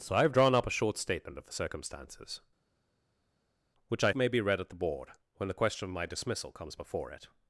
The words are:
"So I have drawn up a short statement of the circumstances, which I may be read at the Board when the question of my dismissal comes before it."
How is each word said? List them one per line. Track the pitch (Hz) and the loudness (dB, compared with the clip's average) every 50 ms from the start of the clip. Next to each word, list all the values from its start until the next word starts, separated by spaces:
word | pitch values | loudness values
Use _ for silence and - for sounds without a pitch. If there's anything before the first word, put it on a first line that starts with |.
"So | - - 95 | -4 0 2
I | 104 147 | 4 4
have | 160 | 6
drawn | 127 131 135 131 127 | 6 6 6 8 6
up | 120 - | 6 4
a | - | 2
short | - - 123 107 101 | -2 0 0 0 0
statement | - - - 95 78 _ - 69 | -2 -2 -2 -4 -4 _ -10 -14
of | 67 - | -14 -14
the | - | -12
circumstances, | - - 87 80 78 78 71 - - 69 67 - - - - - - - _ _ _ _ _ _ _ _ _ _ _ _ _ _ _ _ _ _ _ _ _ _ _ _ _ _ _ _ _ | -6 -6 -4 -4 -4 -8 -10 -10 -12 -12 -14 -16 -16 -18 -14 -14 -14 -16 _ _ _ _ _ _ _ _ _ _ _ _ _ _ _ _ _ _ _ _ _ _ _ _ _ _ _ _ _
which | _ 117 - | _ -2 2
I | - 104 95 | 4 2 4
may | 135 127 120 | 4 2 2
be | 123 120 | 2 2
read | 104 101 98 92 | 2 2 0 0
at | 92 _ | -2 _
the | - | -6
Board | 87 90 82 73 67 64 - - _ _ _ _ | -2 -2 -2 -2 -2 -8 -14 -18 _ _ _ _
when | _ 101 95 | _ -6 -6
the | 92 | -2
question | - 113 107 - - 104 | 0 0 0 0 -4 -8
of | 92 92 | -8 -6
my | 87 87 | -6 -6
dismissal | 80 90 - - - 113 - - 65 - | -6 -6 -8 -6 -6 -6 -6 -8 -12 -12
comes | - 92 92 - | -12 -14 -12 -12
before | - 82 - - 82 69 64 | -14 -12 -8 -6 -6 -6 -8
it." | 69 65 - - _ _ _ | -12 -16 -18 -20 _ _ _